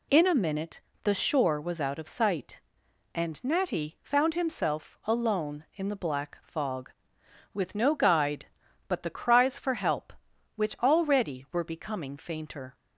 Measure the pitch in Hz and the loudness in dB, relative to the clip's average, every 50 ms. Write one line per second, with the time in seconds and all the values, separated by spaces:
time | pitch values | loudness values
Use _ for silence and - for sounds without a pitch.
0 | _ _ 262 311 349 370 349 240 185 160 151 151 160 165 - - _ _ _ _ | _ _ 4 6 6 6 4 2 2 2 0 -2 -4 -6 -10 -20 _ _ _ _
1 | _ 208 202 - - - - 277 220 170 151 147 151 175 170 160 147 135 143 - | _ 0 0 0 0 2 2 4 4 4 2 0 -2 -4 -4 -2 -2 -2 -2 -4
2 | 156 - - - 233 208 185 147 - - - - _ _ _ _ _ _ _ _ | -8 -12 -2 0 0 0 0 -2 -6 -12 -20 -20 _ _ _ _ _ _ _ _
3 | _ _ _ 170 170 165 156 - - 254 311 359 381 349 226 160 151 156 _ _ | _ _ _ -4 -4 -4 -4 -6 -2 0 0 0 0 -2 -2 -4 -4 -6 _ _
4 | _ - - 285 302 330 311 339 349 330 - - 190 156 151 156 - - - _ | _ -2 0 2 2 2 0 0 -2 -2 -2 -2 -2 -2 -2 -2 -6 -14 -20 _
5 | _ - 226 240 233 226 208 180 156 147 147 147 156 _ _ - 190 202 208 196 | _ -2 -2 0 2 0 0 0 -2 -4 -6 -10 -12 _ _ -6 -4 -4 -4 -4
6 | - 160 147 143 143 - - - _ _ _ 160 147 135 131 131 127 - _ _ | -4 -2 -2 -2 -4 -6 -12 -20 _ _ _ -2 -2 -2 -2 -6 -8 -12 _ _
7 | _ _ _ _ _ _ - - - _ _ 202 185 - - 208 220 285 311 247 | _ _ _ _ _ _ -20 -20 -20 _ _ -4 -4 -4 -2 0 2 2 2 4
8 | 269 196 170 156 147 147 147 143 - _ _ _ _ _ _ _ _ _ 185 170 | 4 4 4 4 2 0 -2 -6 -10 _ _ _ _ _ _ _ _ _ -4 -4
9 | - 202 - - - - 240 247 254 269 254 - - 269 247 196 202 170 147 113 | -4 -8 -8 -6 2 4 4 6 4 2 -2 -4 -4 -4 -4 0 0 0 0 0
10 | _ - - - _ _ _ _ _ _ _ - 214 208 - - - 262 302 339 | _ -14 -20 -20 _ _ _ _ _ _ _ -2 -2 -2 -2 0 2 4 4 4
11 | 330 285 285 269 233 160 131 127 135 _ - 175 165 - 165 160 - 196 214 190 | 4 4 2 2 2 -2 -6 -12 -12 _ -4 -2 -2 -2 -8 -10 -6 -8 -6 -6
12 | 151 131 139 143 - - 160 156 156 147 - 147 131 127 - _ _ _ _ | -4 -6 -8 -10 -8 -8 -8 -8 -8 -10 -10 -12 -12 -12 -14 _ _ _ _